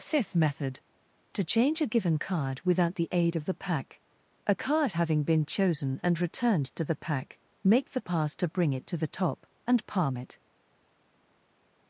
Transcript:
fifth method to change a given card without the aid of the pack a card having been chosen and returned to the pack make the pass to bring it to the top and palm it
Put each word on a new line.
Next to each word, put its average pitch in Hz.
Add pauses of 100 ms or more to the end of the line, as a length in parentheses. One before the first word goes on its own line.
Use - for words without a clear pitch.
fifth -
method 143 (520)
to 202
change 262
a 294
given 180
card 139
without 175
the 170
aid 170
of 151
the 190
pack - (460)
a 196
card 285
having 156
been 156
chosen 151
and 175
returned 180
to 160
the 147
pack - (240)
make 226
the 247
pass 160
to 170
bring 160
it 131
to 170
the 151
top - (200)
and 240
palm 143
it 123 (1500)